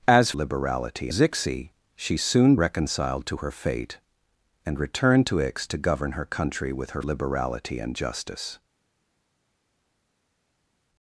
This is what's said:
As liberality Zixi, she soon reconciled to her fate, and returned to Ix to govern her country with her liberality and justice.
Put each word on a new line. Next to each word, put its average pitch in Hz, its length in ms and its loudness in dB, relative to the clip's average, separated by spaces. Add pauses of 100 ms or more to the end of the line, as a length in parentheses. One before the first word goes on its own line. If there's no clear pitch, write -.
As 123 240 8
liberality 65 760 -4
Zixi, 71 640 0 (260)
she - 220 -2
soon 131 380 6
reconciled 73 720 -2
to 76 100 -4
her 73 140 -4
fate, 58 480 -6 (680)
and 73 140 -4
returned 127 480 4
to 87 120 0
Ix - 280 -2
to 78 120 -6
govern 71 340 0
her 78 120 -6
country 73 480 -4
with 65 180 -6
her 67 120 -6
liberality 65 800 -4
and 58 160 -6
justice. - 640 -8 (2500)